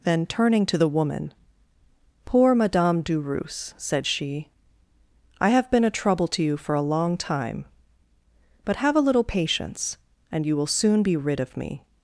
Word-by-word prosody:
Then 165 -1 +1
turning 230 +1 +2
to 180 - +1
the 165 -1 +4
woman, 155 -1 -2 0.9
"Poor 255 0 +5
Madame 175 -6 +2
du 165 -1 -2
Rus," 140 -2 -7
said - - -3
she, 145 +1 -3 0.9
"I 190 - +4
have 255 +1 +3
been 245 -2 +4
a 225 - +3
trouble 185 -5 0
to 170 - -2
you 150 -2 0
for 150 +1 -4
a 145 - +1
long 165 +4 -1
time; 135 - -5 1.0
but 200 - -2
have 290 +2 +1
a - - +6
little 265 -4 +3
patience, 160 - -2 0.3
and 155 -1 -3
you 150 0 0
will 145 0 -1
soon 215 +7 +3
be 190 -4 +1
rid 145 -2 -2
of 130 0 -6
me. - - -9
170 Hz, 175 wpm, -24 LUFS, 150-215 Hz, 1.0 s, a